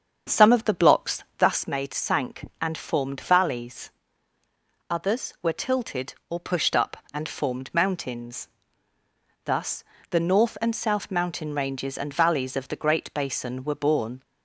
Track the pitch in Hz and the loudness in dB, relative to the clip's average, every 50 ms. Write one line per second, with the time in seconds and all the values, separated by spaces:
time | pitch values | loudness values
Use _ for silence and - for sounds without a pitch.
0 | _ _ _ _ _ - - - 214 214 240 233 - - 180 - 175 156 - - | _ _ _ _ _ -8 6 6 8 8 8 4 4 -2 2 6 6 6 6 6
1 | _ - - - - _ _ - 185 - - - - - 147 139 139 143 - - | _ -8 -8 -8 -10 _ _ 2 2 2 2 -2 -6 -4 -4 -4 -4 -6 -8 -8
2 | - - 190 156 131 - - - - - _ _ - 160 160 - - - - 147 | -4 -2 0 -2 -2 -4 -8 -14 -16 -16 _ _ -6 -6 -6 -8 -6 -2 -2 -2
3 | 135 135 139 131 - - 180 180 190 160 127 120 120 120 - - - - _ _ | 0 -2 -6 -8 2 4 4 4 4 2 -2 -4 -8 -10 -12 -16 -18 -18 _ _
4 | _ _ _ _ _ _ _ _ _ _ _ _ _ _ _ _ _ _ 170 170 | _ _ _ _ _ _ _ _ _ _ _ _ _ _ _ _ _ _ -6 -2
5 | - 190 226 262 - - - _ - 165 160 - - - 262 262 233 - - 127 | 0 0 0 0 -4 -12 -12 _ -2 -2 -2 -2 -2 -2 -2 -2 -2 -4 -6 -6
6 | 131 - - _ _ _ 170 175 _ - 185 165 - - - 123 - - - - | -6 -6 -12 _ _ _ -8 -8 _ -2 -2 -2 0 2 2 2 0 0 -6 -18
7 | _ - - 147 156 - - - 151 131 123 127 135 - - 170 180 196 185 175 | _ -10 -8 -6 -6 -6 -4 -2 -2 -2 -2 -4 -8 -2 0 2 2 2 0 -2
8 | - - 123 120 120 120 120 - - _ _ _ _ _ _ _ _ _ _ _ | -4 -8 -6 -8 -10 -12 -12 -14 -16 _ _ _ _ _ _ _ _ _ _ _
9 | _ _ _ _ _ _ _ _ _ - 131 151 185 - - - - _ - - | _ _ _ _ _ _ _ _ _ -2 -2 -2 -2 -6 -10 -10 -12 _ -20 -20
10 | - _ - 170 170 175 185 202 233 226 - - - 233 220 - - 226 208 202 | -10 _ 0 0 2 4 4 4 4 4 0 -2 -2 -2 -2 -2 0 0 0 0
11 | - - 190 180 180 175 - - 156 151 147 143 139 135 135 131 - 135 131 - | -2 -2 -2 0 0 -2 -4 -4 -6 -4 -2 -2 -2 -2 -4 -4 -6 -6 -4 -4
12 | 139 147 135 - 165 170 170 143 127 131 - 139 127 - 151 - - 151 156 - | -6 -4 2 2 2 4 4 0 -2 -2 -4 -6 -4 -4 -8 -2 2 2 2 0
13 | - - _ 147 139 135 - - - 120 127 131 131 147 143 - - 147 156 135 | -2 -6 _ -4 -4 -4 -4 -6 -6 -6 -6 -4 -4 -4 -4 0 2 2 2 2
14 | 110 113 127 131 _ _ _ _ | 0 -4 -6 -12 _ _ _ _